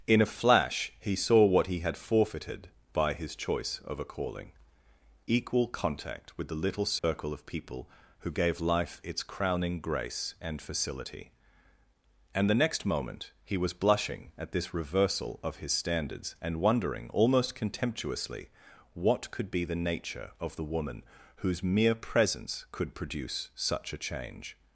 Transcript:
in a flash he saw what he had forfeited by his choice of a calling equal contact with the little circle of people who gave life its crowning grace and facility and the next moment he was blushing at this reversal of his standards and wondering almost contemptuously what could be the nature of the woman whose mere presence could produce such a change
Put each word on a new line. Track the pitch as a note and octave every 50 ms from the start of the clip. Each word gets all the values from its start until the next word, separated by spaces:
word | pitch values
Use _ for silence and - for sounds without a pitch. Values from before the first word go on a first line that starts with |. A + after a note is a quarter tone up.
| -
in | - A2 G#2+
a | A2
flash | G#2 - - - A#2+ B2 G2 C#2 B1+ - - - - - -
he | - G#2+ G2
saw | - - - A#2 A2+ G#2+
what | G2 F#2 F2+ E2
he | F#2+ F#2 E2+
had | F2 E2+ D#2
forfeited | - - - A2+ A2 G#2+ - - D2+ - - - - - - _ _ _ _
by | _ D#2 D2+ D2+ D2
his | - D#2+ D2+ -
choice | - - - E2 B1+ - - - - -
of | - D2+ C#2
a | C#2+
calling | - - - C#2 B1 G1+ G1+ G1+ G1+ - - - - _ _ _ _ _ _ _ - - _ _
equal | - B2 B2 A#2+ - - B2 A#2+
contact | A#2 - - - E2 D2 C#2+ - D2 G#1+ - _ - -
with | - D#2+ -
the | D#2+ D#2
little | E2 G2 - - G2+
circle | - - - - E2 D#2 - - D2+
of | D2+ C#2 _
people | - - D#2+ - - B1+ B1+ C2 - - - - _ _ _
who | - F2
gave | D2+ F2+ F2 E2+ E2 -
life | E2+ E2+ E2+ F2 F2 - - - -
its | F2 - - -
crowning | - - - G2 F#2 F2+ F2+ F2+ F2 F2 E2
grace | D2+ E2+ D2+ C2 A#1 B1 - - - - - _
and | E2+ E2+ D#2 D2
facility | - - F2+ - - - C#2 C2 B1+ - - - - - _ _ _ _ _ _ _ _ _ _ _ _ _ _ _ _ _ _ _ _ _
and | G2 G2+ G2+
the | G#2+ A#2+
next | D3 D#3+ - - -
moment | G#2 E2 D2 B1+ A1 G1+ - - - _ _ _
he | - G2+
was | F2+ F2+ F2 -
blushing | - G2 G#2 G#2 G#2 - - A1 G1+ - - - -
at | D#2+ - -
this | F2+ E2+ - -
reversal | E2+ D#2+ C#2 E2+ F#2+ G2 F#2 - - - A#1+ - - -
of | D#2+ D2+
his | - D#2 C#2+
standards | - - - F2 E2+ E2 D2+ C2+ - - - - - _
and | - E2+ E2 D#2+
wondering | F2 G#2+ A#2 A#2+ F#2 D2 A#1+ A1 A#1 -
almost | - G2 A2 B2 C3 B2+ B2 - -
contemptuously | - A2+ G#2 - - B2+ B2 A2+ - - D2+ B1 - - - A#1+ G#1 G1+ - _ - - - - - - _ _
what | F2 F2 G#2+ B2 - - -
could | - - A2 F#2+
be | - F2+ F2
the | E2 E2+
nature | E2+ E2+ F2 E2+ - - - - B1+ G1+ G1+ - _
of | E2+ D#2 -
the | - D#2+
woman | D2+ D#2+ D#2+ D2+ C#2 A#1 G#1+ - - - - - - _
whose | - - F#2 F2+ -
mere | - F2+ F#2+ G#2+ A2+ A2+ A2+
presence | A2+ - - - A#2+ A2 F#2+ - B1 G1+ - - - - _
could | - - F2 - -
produce | - - D2 - D2+ C2 - - - - - _
such | - - - - - - - -
a | -
change | - - E2 C2+ B1 G#1+ G1+ G1+ - - - _ _ _ _